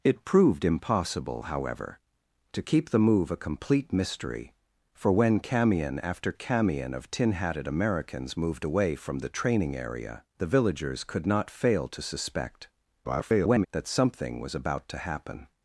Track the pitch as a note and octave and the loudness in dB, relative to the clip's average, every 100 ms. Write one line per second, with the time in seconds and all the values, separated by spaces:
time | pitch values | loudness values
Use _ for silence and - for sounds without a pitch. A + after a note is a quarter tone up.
0 | C#3 B2 - F#3 E3+ D2+ F2+ D#2+ - G#2+ | 2 0 4 6 6 4 2 2 2 0
1 | - - C2 A#1 - C#2+ C2 A#1+ - - | 0 -6 -6 -8 -4 -4 -4 -6 -10 -12
2 | _ _ _ _ _ - - D#3 D#3 A2+ | _ _ _ _ _ -8 0 0 2 4
3 | A2 G#2 E2+ E2+ - D2+ - C#3+ - F#2 | 6 4 2 -4 -4 -6 0 0 2 0
4 | F#2 - C2 A#1 A#1 _ _ _ _ _ | 0 -4 -8 -8 -10 _ _ _ _ _
5 | G#2 F#2+ A#2 G#2+ - A#2+ A#2 F2 C#2+ C#2 | 2 4 6 4 2 2 4 2 0 -4
6 | F2 F2+ G2 - - A#2+ G#2 C#2+ B1+ C2 | -6 -4 -6 -6 -2 2 2 0 -4 -8
7 | - - A#2 F2+ F2+ D2+ C#2 D2+ G#2+ F2 | -8 0 0 0 -2 -4 -2 0 0 0
8 | - C2+ C2 E2 E2 D#2 D#2+ F2+ F#2+ C#2+ | -4 -8 -6 -2 -2 -2 -2 0 0 -2
9 | - C#2 C2 - B2+ A2+ D#2 C2+ A#1+ A#1+ | -6 -6 -6 -4 0 0 0 -4 -6 -8
10 | A1 A1+ _ _ E2+ C3+ A2 D2 D2 C2 | -10 -12 _ _ 2 2 2 0 -6 -6
11 | - G2 E2+ G#2 - - B2 G2 B1+ - | -6 -4 0 0 -2 -2 0 0 -2 -8
12 | - C#2+ - - A#1+ _ - _ _ _ | -8 -8 -6 -6 -6 _ -20 _ _ _
13 | B1+ C2+ - A2 F2+ A#2+ F2+ D#2+ - - | -4 -4 2 4 4 4 2 -2 -2 2
14 | B2+ - B1+ A#1+ C2 C#2+ C#2+ C#2+ - - | 0 0 -8 -6 -6 -6 -4 -4 -6 -10
15 | F2+ D2 - G#1+ C2+ _ | -6 -6 -8 -14 -16 _